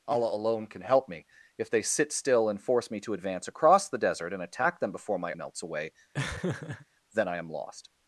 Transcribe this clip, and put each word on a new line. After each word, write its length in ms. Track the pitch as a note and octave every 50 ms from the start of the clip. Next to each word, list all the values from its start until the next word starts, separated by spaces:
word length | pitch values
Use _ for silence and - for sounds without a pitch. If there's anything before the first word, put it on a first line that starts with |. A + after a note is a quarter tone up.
| _
Allah 280 | - A#2 A#2+ A#2 A2 G#2
alone 320 | G#2 G#2+ A2+ A2+ A2 A2
can 140 | G#2 - F#2+
help 260 | F#2 G#2+ C3 C3+ - -
me. 160 | F2 D#2 - _ _ - - _ _
If 120 | - A2 -
they 120 | - A2
sit 300 | G2+ - - - D3+ D3
still 380 | - - - C3+ B2+ A#2 A2+ G#2+
and 120 | G2+ G2+
force 280 | - - B2+ A#2+ A2+ -
me 100 | A2+ G#2
to 120 | - A#2 G#2
advance 340 | F2+ E2+ G2 F#2 F2+ -
across 420 | - - - D#3+ D#3 F#3 G3 G3 -
the 80 | -
desert 360 | A2+ G#2+ F#2 E2+ - E2+ F2 G2
and 100 | F#2 F2
attack 360 | - - - B2+ E3+ E3+ -
them 120 | B2+ G#2
before 280 | F2+ - - - G2+ F2+
my 140 | F2 E2+ -
melts 280 | E2 D2+ C#2 _ -
away, 300 | F#2 E2 D#2+ D2+ D#2 D#2+ _ _ _ _ _ C#3+ C3+ - - - - F3+ C3 - D#3 - - - - _ _ _ _ _
then 160 | _ A2 G#2 F2+
I 80 | F2
am 140 | E2+ E2+ E2
lost. 400 | D#2 C#2+ - - - - - _ _ _ _